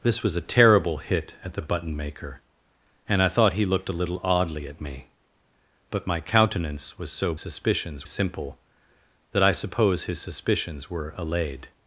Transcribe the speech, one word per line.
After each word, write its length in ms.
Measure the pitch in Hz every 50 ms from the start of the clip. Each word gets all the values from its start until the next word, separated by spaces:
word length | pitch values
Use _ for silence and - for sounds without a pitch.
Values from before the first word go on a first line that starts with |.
| -
This 200 | 120 110 - -
was 120 | 101 80
a 60 | 87
terrible 560 | 80 - - 123 120 113 107 98 82 87 80
hit 380 | - - - 95 82 78 - - - -
at 80 | 95 -
the 80 | -
button 340 | 80 - 87 85 85 80 76
maker, 460 | 73 73 73 73 - 82 71 67 - _ _ _ _ _ _ _ _ _ _ _ _ _
and 140 | - 104 95
I 80 | 95 90
thought 240 | - 120 113 98 85
he 140 | 104 104
looked 220 | 92 92 90 - -
a 80 | 87
little 220 | 85 90 87 90 - -
oddly 440 | 92 92 90 92 85 78 76 73
at 140 | 71 73 -
me, 300 | 73 71 67 67 - _ _ _ _ _ _ _ _ _ _ _ _ _ _ _ _ _
but 160 | - 98 -
my 120 | 90 87 82
countenance 760 | 80 - - 113 110 - - 98 82 76 73 73 - - -
was 140 | - 85 73
so 240 | - - 95 90 82
'suspicions 720 | - - 80 73 - - - 104 - - 85 76 71 -
simple' 560 | - - - 98 87 - 82 73 69 - _ _ _ _ _ _ _ _ _ _ _ _ _ _ _ -
that 100 | 98 95
I 80 | 98
suppose 540 | 92 - - 90 - - 110 101 92 87 -
his 140 | - 87 85
suspicions 680 | - 90 80 - - - 107 90 - 90 78 73 71 -
were 240 | 90 82 76 76 -
allayed. 540 | - 85 82 82 87 82 73 67 69 - - _ _ _